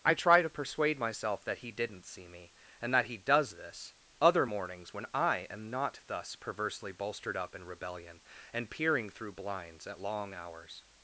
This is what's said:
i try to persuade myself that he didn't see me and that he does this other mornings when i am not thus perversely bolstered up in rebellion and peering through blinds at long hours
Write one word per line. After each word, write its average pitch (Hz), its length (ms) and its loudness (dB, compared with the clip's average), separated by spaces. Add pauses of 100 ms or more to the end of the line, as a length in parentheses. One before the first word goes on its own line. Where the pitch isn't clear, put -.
i 160 100 8
try 175 280 8
to 165 80 0
persuade 151 480 2
myself 110 480 -2
that 104 140 -2
he 120 120 -8
didn't 107 340 -4
see 92 220 -14
me 87 260 -14 (280)
and 120 120 0
that 127 120 6
he 120 120 -8
does 139 380 4
this 85 380 -12 (260)
other 165 260 8
mornings 92 500 -4
when 104 200 -6
i 135 360 0
am 110 200 -8
not 127 360 -2
thus - 300 -6
perversely 104 560 -6
bolstered 101 440 -4
up 90 180 -4
in 90 100 -12
rebellion 87 580 -10 (320)
and 120 160 -4
peering 147 400 0
through 104 240 -8
blinds 92 520 -8
at 95 140 -10
long 101 340 -4
hours 85 500 -12 (200)